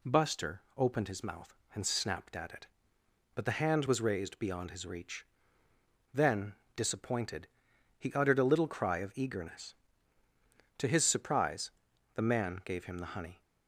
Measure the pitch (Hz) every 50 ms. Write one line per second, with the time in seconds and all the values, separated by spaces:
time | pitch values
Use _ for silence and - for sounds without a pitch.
0 | _ 127 123 156 156 147 - - 92 76 - - _ _ _ - 135 123 - 120
1 | 101 95 95 - - 101 82 82 - - - _ _ _ - 107 98 - - -
2 | - 107 92 85 - - - 85 82 82 - - - _ _ _ _ _ _ _
3 | _ _ _ _ _ _ _ - 104 127 113 - 156 160 160 156 135 127 127 107
4 | 113 110 101 92 98 95 - _ 113 98 90 90 90 87 90 90 85 87 90 87
5 | 87 - - - - _ _ _ _ _ _ _ _ _ _ _ _ _ _ _
6 | _ _ - 127 151 143 113 101 98 104 101 _ _ _ _ - 110 - - 98
7 | - - 127 120 113 - - - - _ _ _ _ _ _ _ _ _ _ _
8 | - 131 - 143 139 139 135 135 131 131 151 160 165 147 - - - 95 87 87
9 | 98 95 - 131 135 131 120 95 82 82 - - - - - _ _ _ _ _
10 | _ _ _ _ _ _ _ _ _ _ _ - _ _ _ - - 117 147 160
11 | - - - - - - 156 127 92 76 76 - - - _ _ _ _ _ _
12 | _ _ _ - 113 113 120 117 101 90 87 92 - - 92 90 - - 90 87
13 | 90 - - 101 85 80 90 _ _ _ _ _ _